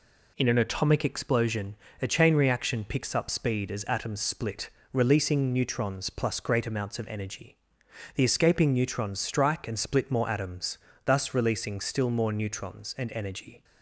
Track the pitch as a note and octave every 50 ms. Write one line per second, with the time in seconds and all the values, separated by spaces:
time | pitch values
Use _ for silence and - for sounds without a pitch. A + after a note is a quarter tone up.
0 | _ _ _ _ _ _ _ - C#3 A#2+ A#2+ A#2+ A2+ - - - E3 D3 D3+ D3
1 | - C3+ - - - - - A#2+ A#2 A#2 A2 A2 G2 G2 G#2 _ - - - -
2 | C3+ - - - D#3+ E3 D#3+ D3 C#3 C3 B2 A#2+ - - - A2+ G#2 - - B2+
3 | - - - A#2+ - - - - - A#2+ A2+ G#2 G2+ F#2+ G2+ G2+ G2+ - B2 A2
4 | - A2+ G#2 G2+ - - - _ B2 G#2+ - - - - _ _ _ _ - C3
5 | B2 A#2+ C#3 D3+ - - D3+ C#3+ C3+ B2+ B2 B2+ B2 - - - A2 G2 F#2+ F#2+
6 | F#2 - _ - - A2+ - - _ - A#2+ A#2 A2+ A#2 A2 G#2+ G#2 G2+ - -
7 | A2 - A2 G2+ G2 F#2+ - - - - - _ _ _ _ _ _ _ - -
8 | - - - - C3 A#2+ - - E3 E3 F3 - E3 D3 C3 B2 B2+ A#2+ - -
9 | A2 G2+ G2 - - - - D3+ C3+ D3 D#3+ - - - A2+ G#2 - - - C3+
10 | B2 - C3+ A#2 A#2 A2+ G#2+ G2+ G2 F#2 F2+ F2+ - - - _ _ - - _
11 | _ - C3 C#3 - - - B2+ A#2 A2+ A2+ - - A2 G2+ G2 - - - C#3+
12 | C3 B2 A#2+ A#2 A2+ A2 G#2+ G#2+ G#2+ G#2+ - - - F#2 G2 G#2 G#2 - - -
13 | B2+ A2 - A2+ G2+ G2 F#2+ - - - - - _ _ _ _